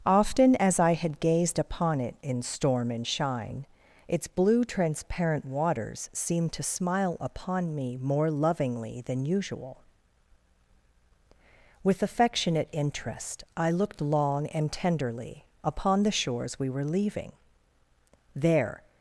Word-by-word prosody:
Often 210 +7 +7
as 190 -5 +4
I 170 -1 +6
had 160 -3 -3
gazed 165 0 +3
upon 160 -1 0
it 120 -2 -4
in 125 -3 -3
storm 125 -1 0
and 115 0 -4
shine, 125 -1 -3 0.4
its 170 - -2
blue 215 +6 +4
transparent 165 - -1
waters 150 +4 -3
seemed 170 -2 -1
to 150 - -6
smile 180 +2 0
upon 175 +5 -4
me 130 -3 -5
more 140 +4 +1
lovingly 140 -7 -1
than 130 +1 -2
usual. 175 -7 -4 2.0
With 195 +1 +2
affectionate 195 -7 +2
interest 145 -2 -5
I 165 0 +1
looked 190 +1 -1
long 145 -1 +1
and 155 -2 -2
tenderly 145 -6 -3 0.2
upon 195 +6 +2
the 215 - +3
shores 125 -7 -2
we 135 -1 -2
were 140 +2 -3
leaving. 195 +7 -2 1.0
There 155 -1 +2
155 Hz, 125 wpm, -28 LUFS, 135-180 Hz, 2.0 s, Often